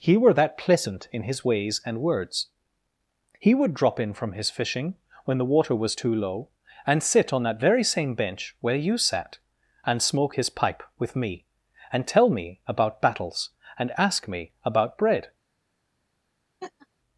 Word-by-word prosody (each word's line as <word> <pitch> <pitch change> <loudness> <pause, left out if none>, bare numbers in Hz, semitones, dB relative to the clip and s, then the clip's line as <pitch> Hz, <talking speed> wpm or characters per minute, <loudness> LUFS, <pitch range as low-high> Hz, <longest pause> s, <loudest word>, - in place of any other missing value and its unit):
He 175 +4 +6
were 240 +2 +8
that 150 +1 +2
pleasant 115 - +1
in 120 -2 -6
his 135 +1 -5
ways 105 -3 +1
and 115 0 -5
words, 170 +2 -1 0.9
he 210 - +6
would 265 - +2
drop 130 -2 +2
in 105 -4 -3
from 115 -4 -6
his 105 +2 -1
fishing, 155 +10 -4 0.3
when 130 -1 0
the 125 0 -1
water 155 -2 +3
was 110 -1 -1
too 115 0 -1
low, 95 -3 -4 0.4
and 145 +2 +3
sit - - +4
on 130 -2 +1
that 115 0 -2
very 215 - +5
same 155 - +1
bench 95 -2 -5
where 120 +1 0
you 190 +11 0
sat, 240 - 0 0.5
and 120 - 0
smoke 140 +2 +2
his 130 -3 0
pipe - - -2 0.2
with - - -5
me, 100 -9 -5 0.5
and 125 +1 -1
tell 230 +4 +6
me 90 - -4
about - - -1
battles, - - -1 0.3
and 125 0 -3
ask 190 - +2
me 85 -4 -8
about - - +1
bread. 220 +1 +1
125 Hz, 170 wpm, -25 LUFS, 110-165 Hz, 0.9 s, were